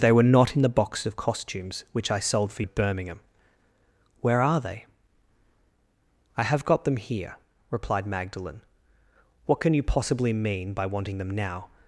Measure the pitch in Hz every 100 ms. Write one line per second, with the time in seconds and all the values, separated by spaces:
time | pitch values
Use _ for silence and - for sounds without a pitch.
0 | 117 117 120 127 123 143 131 - 104 -
1 | 113 - - 110 - 98 92 - - 117
2 | - 104 - 110 104 - 104 - 101 95
3 | 90 82 _ _ _ _ _ _ _ _
4 | _ _ 120 120 135 160 104 104 - _
5 | _ _ _ _ _ _ _ _ _ _
6 | _ _ _ - 113 143 - 165 - 131
7 | - 113 85 - _ _ _ 117 - 101
8 | 101 95 95 95 87 90 _ _ _ _
9 | _ _ _ _ - 147 170 151 135 139
10 | - 127 123 110 107 95 92 98 95 101
11 | 98 95 92 101 98 90 - _